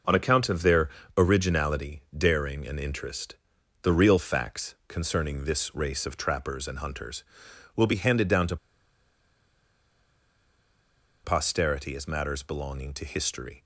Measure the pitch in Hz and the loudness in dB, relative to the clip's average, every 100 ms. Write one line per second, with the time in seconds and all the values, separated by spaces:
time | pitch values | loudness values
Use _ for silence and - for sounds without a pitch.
0 | - 92 - 127 120 87 87 82 78 - | 2 2 4 2 2 2 4 4 2 -6
1 | - - 90 101 90 80 76 71 71 76 | -4 2 6 4 4 0 0 -2 -6 -12
2 | _ 76 85 78 71 69 67 71 71 69 | _ 0 2 2 -2 -6 -8 -6 -6 -6
3 | 69 - - - _ _ _ _ 87 82 | -10 -10 -14 -16 _ _ _ _ 2 6
4 | 104 92 - 67 57 - - _ _ - | 8 6 4 -4 -4 -10 -14 _ _ -6
5 | 82 87 76 71 71 73 - 71 73 67 | -2 -2 -2 -4 -2 -4 -4 -4 -4 -4
6 | 67 64 - 67 69 67 67 65 71 67 | -8 -4 -4 -4 -6 -8 -8 -8 -8 -8
7 | 58 - _ - - - - - 110 101 | -12 -12 _ -20 -20 -20 -10 0 2 2
8 | 127 120 95 95 87 87 _ _ _ _ | 2 2 4 2 2 -4 _ _ _ _
9 | _ _ _ _ _ _ _ _ _ _ | _ _ _ _ _ _ _ _ _ _
10 | _ _ _ _ _ _ _ _ _ _ | _ _ _ _ _ _ _ _ _ _
11 | _ _ - 82 - - 78 71 71 67 | _ _ -2 0 0 0 0 0 -6 -10
12 | 73 76 73 69 - 73 71 67 69 71 | -6 -4 -4 -6 -6 -8 -6 -8 -10 -10
13 | 76 73 - - 62 - | -8 -4 -6 -6 -14 -16